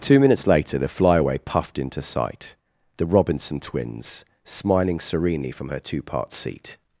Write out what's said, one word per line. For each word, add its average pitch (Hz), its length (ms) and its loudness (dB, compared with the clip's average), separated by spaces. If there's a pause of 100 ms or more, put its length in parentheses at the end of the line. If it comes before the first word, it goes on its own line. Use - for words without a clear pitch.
Two 139 180 6
minutes 135 280 4
later 76 320 2
the 67 80 -2
Flyaway 82 500 2
puffed - 400 -4
into 67 240 -6
sight - 540 -6 (420)
the 87 80 -2
Robinson 82 540 2
twins 58 680 -8 (180)
smiling 92 560 0
serenely 80 520 -2
from 67 180 -12
her 69 100 -8
two 71 220 -6
part - 320 -6
seat. - 440 -4 (240)